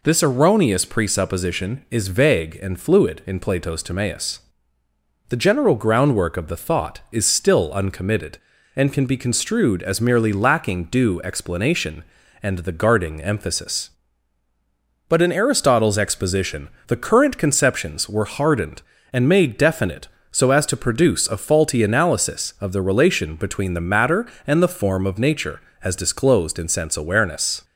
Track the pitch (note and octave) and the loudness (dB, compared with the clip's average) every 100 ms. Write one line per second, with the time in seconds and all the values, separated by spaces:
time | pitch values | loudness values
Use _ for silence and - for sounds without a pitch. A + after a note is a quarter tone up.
0 | - D#3+ D3+ B2 D#3+ A3 C#3+ F#2 - - | 2 2 2 4 4 4 2 0 -2 -2
1 | G#2 - F#2 F#2 F2+ F2 F#2+ B2+ _ A#2+ | 0 -2 -2 -2 -4 -4 -6 -8 _ -4
2 | F#2+ F#2+ D3+ G#2 D#2+ - G2 F2+ - G3 | -2 2 2 2 -2 -10 -8 -6 2 4
3 | D3 - - F#2+ - F2+ E2+ D#2+ - F2+ | 4 -2 -8 -6 -2 -4 -4 -8 -6 -4
4 | G2+ - - - _ _ _ _ _ _ | -4 -4 -8 -10 _ _ _ _ _ _
5 | _ _ _ B2 F#3 C4 B3+ A#2+ A2 A2+ | _ _ _ 0 2 2 2 2 2 4
6 | D3 A2 E2+ - D#2 - - D#3+ D#2+ - | 4 2 0 -4 -8 -10 -2 -2 -4 -12
7 | - A2+ - - G3 E3 D#2 G2 G2 - | -8 -4 -2 0 2 2 2 -2 -4 -4
8 | F#2 A2 D#2 - _ _ _ - C#3 C#3+ | -2 -2 -4 -18 _ _ _ -2 0 0
9 | C3 C3+ B2 A#2+ - A#3 D#3+ F#2 - F#2+ | -2 -2 -2 -4 -2 0 2 0 -4 -2
10 | A#2+ A#2+ A2 G2 B2 D#3+ - F2+ E2 B2 | 2 2 2 2 2 0 -2 -6 -2 0
11 | A#2+ E2+ E2+ - - F2 A#2+ F3 - D#2 | 0 0 -6 -10 -6 -2 -2 -2 -4 -10
12 | - _ _ _ G#2 F#2 E2 D#2+ A2 A#2 | -20 _ _ _ -6 -4 -6 0 2 2
13 | E2 D#2 D#2+ G#2 F#2 - - - - _ | 0 -6 -4 -4 -4 -6 -6 -8 -10 _
14 | _ _ _ _ _ _ _ _ _ _ | _ _ _ _ _ _ _ _ _ _
15 | _ E3 F3 E3 B3 C4 - A#2+ A2 G#2 | _ 2 2 2 0 2 4 4 4 2
16 | G2+ - F#2+ F#2+ F#2 D2 C#2 - - A#2+ | -2 -2 -2 -2 -2 -8 -14 -20 -6 -6
17 | - A#3 C#4+ - D3+ - C3+ - D#2+ D2 | 2 4 4 2 0 2 2 0 -8 -8
18 | - G#2 G#2 - D3 C3+ D#2 - _ _ | -4 -2 -4 0 0 0 -2 -10 _ _
19 | _ B2+ B2+ G3 D3+ G#2+ D3 - G2 C#2 | _ 0 4 4 2 2 0 2 -4 -4
20 | - _ _ - C3 C#3 - C3 B2+ A#2 | -16 _ _ 0 4 4 2 -2 -2 2
21 | E3+ - - G#2+ - D3+ D#3 B2 G#2 A#2+ | 2 2 -2 -4 2 2 4 2 2 2
22 | E3+ C3+ - - - - G2 G2 F#2 G2+ | 2 0 -2 -6 -10 -8 -4 -2 0 4
23 | E3+ - D#2 D#2 F#2+ - F#2+ F2+ E2+ G#2 | 4 2 -6 -6 -6 -4 -4 -4 0 2
24 | B2+ F3+ A#3+ - - D3+ F3 - G2 F#2+ | 2 0 -4 -12 -2 2 2 0 -2 0
25 | G2 F#2+ C3+ D3+ - - _ _ F#2+ F2 | -2 0 -2 0 -6 -10 _ _ -6 -4
26 | F2 - C3+ A#2 D#2+ - E2 - D#2+ - | -6 0 4 4 2 -6 -4 -4 -4 -6
27 | D#2 G#2 G2 D2 - - _ | -2 0 0 -2 -6 -6 _